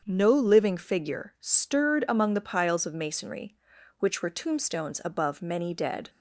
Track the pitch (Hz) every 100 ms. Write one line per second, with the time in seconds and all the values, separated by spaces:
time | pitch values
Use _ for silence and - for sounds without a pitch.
0 | - 190 202 285 220 214 202 180 - 185
1 | 151 131 202 _ - - - 277 294 302
2 | - 233 214 202 202 185 175 170 170 160
3 | 156 - - - 208 _ _ - - _
4 | 196 - 170 170 330 311 - 170 151 143
5 | 170 165 151 139 170 170 175 170 147 -
6 | - _